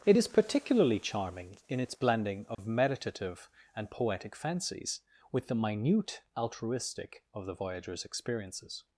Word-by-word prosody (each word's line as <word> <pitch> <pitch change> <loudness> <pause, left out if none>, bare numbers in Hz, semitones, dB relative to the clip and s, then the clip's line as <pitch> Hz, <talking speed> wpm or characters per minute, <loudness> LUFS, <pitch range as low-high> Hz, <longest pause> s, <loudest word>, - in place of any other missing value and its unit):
It 205 +1 +10
is 235 -2 +6
particularly 220 - +5
charming 95 -2 -4
in 130 - -2
its 125 -1 -2
blending 105 -5 +2
of 110 -3 -9
meditative 120 -6 0 0.3
and - - -6
poetic - - -2
fancies 175 +5 -2 0.3
with 130 -1 -1
the 130 - 0
minute 115 - +2 0.2
altruistic 115 +1 -3
of 105 -2 -8
the 95 0 -6
voyager's 90 -2 -6
experiences. 110 -6 -5
115 Hz, 135 wpm, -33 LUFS, 100-135 Hz, 0.3 s, It